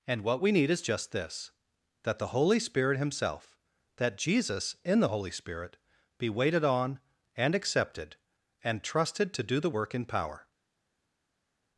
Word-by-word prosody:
And 125 -5 -1
what 120 +4 +1
we 200 - +5
need 165 -8 +5
is 175 0 +2
just 175 - -2
this, - - -6 0.5
that - - -1
the - - -5
Holy 165 - +5
Spirit 140 - +1
Himself, 140 - -3 0.4
that 120 -1 0
Jesus 215 +9 +1
in 190 +6 +4
the - - +5
Holy 100 -5 -4
Spirit, 85 0 -9 0.4
be 120 - -1
waited 145 +10 +2
on, 130 -1 +2 0.4
and 140 +9 +3
accepted, 200 - -1 0.5
and 115 -3 -2
trusted 165 +5 0
to 130 - -2
do 125 +5 +1
the 175 - +1
work 110 -6 -3
in 120 -2 -3
power. - - -4
135 Hz, 160 wpm, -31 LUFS, 120-170 Hz, 0.5 s, we